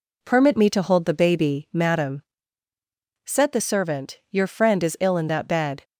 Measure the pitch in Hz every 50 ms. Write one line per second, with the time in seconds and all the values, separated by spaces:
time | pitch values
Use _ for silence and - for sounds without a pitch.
0 | _ _ _ _ _ - 247 254 269 294 277 220 208 208 - 208 165 - 185 180
1 | 165 175 156 - 175 175 175 160 160 147 143 143 - _ - 165 170 165 170 160
2 | 147 135 139 143 _ _ _ _ _ _ _ _ _ _ _ _ _ _ _ _
3 | _ _ _ _ _ - - - 277 294 - 226 - - 220 202 185 165 147 139
4 | 135 - - _ _ _ - 190 190 185 - - 220 226 208 175 170 165 - -
5 | 190 190 185 170 160 156 160 156 - - 170 165 156 143 139 139 _ _ _